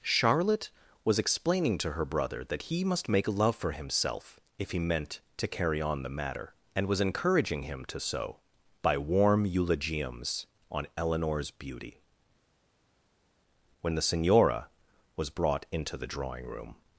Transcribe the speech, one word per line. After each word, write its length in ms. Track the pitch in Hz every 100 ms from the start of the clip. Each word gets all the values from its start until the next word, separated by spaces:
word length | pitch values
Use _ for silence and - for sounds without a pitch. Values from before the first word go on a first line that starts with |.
Charlotte 680 | - - 117 143 196 214 - _ _ _
was 140 | - 107
explaining 580 | - - 160 185 151 90
to 140 | 82
her 140 | 78
brother 380 | 73 76 67 58
that 260 | 73 80 -
he 160 | 170 190
must 240 | 180 -
make 180 | 98 101
love 260 | 101 110
for 180 | 110 87
himself 680 | 78 69 - 65 55 - - _ -
if 140 | 98
he 60 | 90
meant 420 | 85 80 76 - _ -
to 100 | 107
carry 360 | - 85 78
on 220 | 76 73
the 60 | 64
matter, 440 | 69 69 - - _ _
and 120 | - 98
was 160 | 98
encouraging 640 | 98 - 180 185 120 76
him 200 | 69 69
to 160 | 64 -
so, 380 | - 64 53 - _ _ _ _
by 140 | 80 73
warm 480 | 73 92 101 104
eulogiums 1000 | 104 90 87 80 78 78 67 58 60 - - _ _
on 180 | 76 73 -
Eleanor's 540 | 82 82 80 76 71
beauty, 500 | _ 67 60 - - _ _ _ _ _ _ _ _ _ _ _ _ _ _ _ _ _ _
when 160 | 85 80
the 60 |
signora 680 | - 85 82 110 85 57 - _ _ _ _
was 140 | - 76
brought 380 | - 80 71 -
into 240 | 82 73
the 120 | 67 62
drawing 400 | 71 67 62 62
room. 280 | 57 57 - _